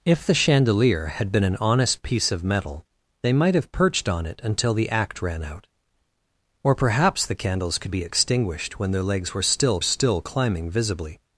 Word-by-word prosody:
If 170 -3 +2
the 195 - +4
chandelier 125 - +4
had 95 +6 -5
been 105 -1 +2
an 95 0 0
honest 115 +3 +2
piece 120 -3 0
of 90 -3 -4
metal 95 -5 -4 0.3
they 120 +1 +1
might 165 +7 +4
have 170 -6 0
perched 185 - +1
on 85 -4 -3
it 80 - -11
until 115 +2 0
the 110 +1 -1
act 110 -2 -2
ran 85 -3 -5
out. 80 +5 -13 1.0
Or 135 - +4
perhaps 135 - +2
the - - -4
candles 95 -2 -3
could 95 - -10
be 95 -2 -4
extinguished 110 0 0
when 95 -1 -3
their 95 -1 -1
legs 95 -2 -3
were 100 - -4
still - - +2
still - - +1
climbing 100 -11 -3
visibly. 90 -8 -4
105 Hz, 190 wpm, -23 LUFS, 90-125 Hz, 1.0 s, the